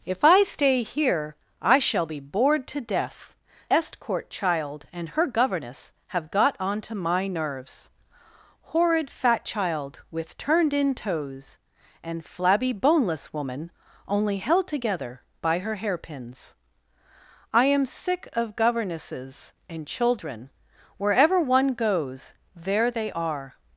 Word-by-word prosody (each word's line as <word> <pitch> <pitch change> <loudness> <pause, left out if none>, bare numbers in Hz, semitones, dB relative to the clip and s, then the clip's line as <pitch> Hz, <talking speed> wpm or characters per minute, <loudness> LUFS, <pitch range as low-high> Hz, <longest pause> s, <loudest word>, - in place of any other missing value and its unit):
"If 185 0 -5
I 355 +6 +10
stay 280 -10 +3
here 195 - -1 0.3
I 240 +9 +7
shall 205 -11 +1
be 155 -2 -7
bored 255 - +1
to 290 - -4
death 215 -7 -4 0.4
Estcourt 320 - 0
child 155 -6 -2
and 170 -2 -7
her 330 +2 +2
governess 185 - -2 0.2
have 165 -3 -4
got 220 +8 +3
on 200 +3 -1
to 225 - -10
my 180 -1 0
nerves 155 -8 -6 0.8
horrid 330 -3 +2
fat 240 -3 +1
child 160 -8 -3
with 165 0 -7
turned 310 -1 +2
in 280 -1 +2
toes, 140 - -6 0.5
and 165 0 -6
flabby, 195 +11 +2
boneless 225 - +1
woman, 150 +3 -6 0.4
only 205 0 0
held 345 - +2
together 200 - -4 0.2
by 165 +1 +2
her 220 +4 -4
hairpins. 160 - -7 1.0
I 235 +3 +6
am 280 0 +4
sick 360 +7 -4
of 235 -3 -2
governesses 180 - -2
and 160 -4 -9
children 180 - -2 0.5
wherever 270 - +5
one 265 -2 +3
goes, 175 - -2 0.2
there 200 +7 0
they 220 -2 -3
are. 150 -5 -5
200 Hz, 130 wpm, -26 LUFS, 160-255 Hz, 1.0 s, I